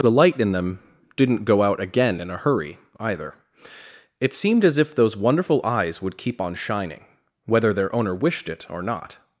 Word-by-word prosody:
The 120 - +5
light 135 +3 +5
in 105 -3 +2
them 90 0 -3 0.4
didn't 125 -6 +2
go 105 - +5
out 100 -1 +2
again 95 +1 +1
in 90 +1 -9
a 90 - -7
hurry, - - -1 0.2
either. - - -5 0.8
It 130 +1 0
seemed 220 +1 +3
as 155 -5 +4
if 150 0 +1
those 110 -2 +3
wonderful 150 - +2
eyes 85 -8 -1
would 95 -1 -6
keep 120 -1 -5
on 85 0 -5
shining, 100 -5 -5 0.4
whether 115 -1 +3
their 95 -1 -2
owner 110 -6 -1
wished 90 - -1
it - - -10
or - - -9
not. - - -7
110 Hz, 190 wpm, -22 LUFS, 95-130 Hz, 0.8 s, The